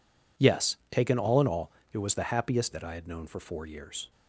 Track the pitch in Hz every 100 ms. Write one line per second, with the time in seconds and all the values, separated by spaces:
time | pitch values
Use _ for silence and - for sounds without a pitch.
0 | _ _ _ _ 135 80 - - _ -
1 | 123 123 107 131 135 85 76 _ _ 110
2 | 101 - 87 120 - 120 113 80 82 82
3 | 82 82 80 92 - 80 80 76 73 -
4 | - _